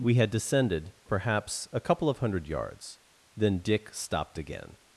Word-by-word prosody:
We 120 -1 +5
had 110 -4 +6
descended 110 - +2
perhaps 105 0 -1
a 125 - -1
couple 170 +4 +2
of 135 - +1
hundred 100 - -1
yards; 80 0 -7 0.4
then 105 -3 +3
Dick 105 +4 0
stopped - - -3
again. - - -10
110 Hz, 155 wpm, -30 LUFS, 95-120 Hz, 0.4 s, had